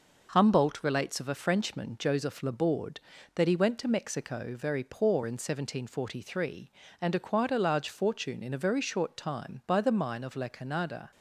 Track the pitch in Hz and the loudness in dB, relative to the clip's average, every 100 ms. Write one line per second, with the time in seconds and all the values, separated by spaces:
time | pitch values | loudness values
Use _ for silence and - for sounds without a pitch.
0 | _ _ - 180 214 190 139 - 151 135 | _ _ 2 6 8 8 6 2 0 0
1 | 139 - 135 139 - 185 - - 117 117 | 0 -6 -6 -2 2 2 0 -6 -8 -2
2 | 151 143 135 - 135 120 165 143 - - | 0 2 0 -4 -6 0 2 2 -4 -12
3 | - - - - 170 175 202 240 247 220 | -18 -20 -10 0 2 4 2 2 0 0
4 | - 151 - 117 113 120 151 143 131 - | 0 -8 -6 -8 -6 -6 -4 -4 -6 0
5 | 220 170 117 120 - 143 135 135 120 - | 2 4 0 -6 -4 -4 -4 -6 -6 -6
6 | 123 127 - 185 160 143 - _ - - | -6 -8 -8 -4 -4 -6 -16 _ -20 -4
7 | 175 175 - 208 254 254 180 151 143 - | -2 -2 0 0 2 2 2 2 -2 -2
8 | 196 220 - 117 120 135 185 262 - 196 | -2 0 -6 -6 -6 -2 0 0 -2 -2
9 | 160 - 160 135 - 135 - 185 214 220 | -2 -4 -6 -6 -8 -14 0 2 4 2
10 | 135 117 131 135 123 - 127 156 170 120 | 0 -4 -6 -6 -8 -8 -6 -4 -4 -6
11 | 127 _ | -12 _